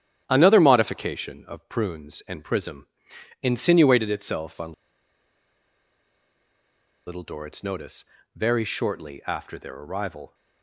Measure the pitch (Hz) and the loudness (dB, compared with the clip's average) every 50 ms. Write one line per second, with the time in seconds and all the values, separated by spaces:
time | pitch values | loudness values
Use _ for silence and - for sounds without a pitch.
0 | _ _ _ _ _ _ 135 135 160 196 214 208 165 143 127 113 110 - 101 - | _ _ _ _ _ _ 4 6 6 8 8 8 8 8 8 6 4 0 -4 -6
1 | - 90 73 - - - 69 71 - - 85 82 _ _ - 120 110 95 85 78 | -4 -6 -6 -6 -10 -12 -14 -16 -16 -16 -16 -16 _ _ -4 -4 -2 -2 -4 -8
2 | 73 73 - - - - - 98 - - 123 104 92 87 73 71 - _ _ _ | -12 -14 -14 -14 -12 -12 -12 -12 -6 -4 -4 -4 -4 -6 -12 -14 -20 _ _ _
3 | _ _ - - - - - _ - 127 123 - - - 175 175 156 131 127 120 | _ _ -20 -20 -20 -20 -18 _ -2 -2 -2 2 2 4 6 6 8 8 6 4
4 | 110 104 104 101 - - 98 82 80 78 - - 82 82 80 _ _ _ _ _ | 4 0 -4 -4 -4 -6 -6 -6 -6 -10 -10 -12 -12 -12 -12 _ _ _ _ _
5 | _ _ _ _ _ _ _ _ _ _ _ _ _ _ _ _ _ _ _ _ | _ _ _ _ _ _ _ _ _ _ _ _ _ _ _ _ _ _ _ _
6 | _ _ _ _ _ _ _ _ _ _ _ _ _ _ _ _ _ _ _ _ | _ _ _ _ _ _ _ _ _ _ _ _ _ _ _ _ _ _ _ _
7 | _ 90 85 87 87 - 82 76 76 76 - - - 98 98 85 73 71 - - | _ -12 -10 -10 -10 -10 -10 -10 -10 -10 -12 -8 -6 -6 -6 -6 -10 -12 -14 -16
8 | - _ _ _ _ _ _ - 107 117 120 117 110 - - - 123 104 95 - | -16 _ _ _ _ _ _ -4 -2 0 0 0 -2 -4 -4 -4 -2 -4 -4 -6
9 | 76 73 71 - _ - 85 78 - - 82 - - 71 65 69 73 76 90 98 | -10 -14 -16 -10 _ -6 -6 -6 -8 -12 -16 -14 -12 -14 -14 -14 -12 -10 -8 -6
10 | 104 95 - 76 71 - _ _ _ _ _ _ | -6 -8 -8 -12 -18 -18 _ _ _ _ _ _